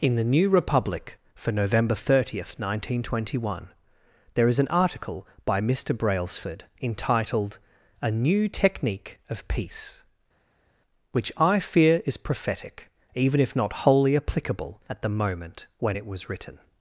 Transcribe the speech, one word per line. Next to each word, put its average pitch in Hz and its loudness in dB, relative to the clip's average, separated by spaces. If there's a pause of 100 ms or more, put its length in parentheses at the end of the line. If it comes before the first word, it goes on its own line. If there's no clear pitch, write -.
In 127 2
the 117 2
New 143 2
Republic 139 0 (160)
for - -4
November 107 2
thirtieth, 117 0
nineteen 107 -4
twenty 113 -4
one, 101 -6 (680)
there 120 4
is 120 4
an 139 2
article - -2 (180)
by 98 2
Mister 127 0
Brailsford 95 -4 (180)
entitled 113 -2 (420)
"A 120 -2
New 160 0
Technique - -2 (100)
of - -8
Peace," - -6 (1080)
which 120 -2
I 180 4
fear 165 4
is - -2
prophetic - -6 (240)
even 135 2
if 127 2
not 110 -2
wholly 135 6
applicable - -4
at - -10
the 110 -2
moment 92 -4 (140)
when 101 0
it 104 -8
was 95 -8
written. - -10 (200)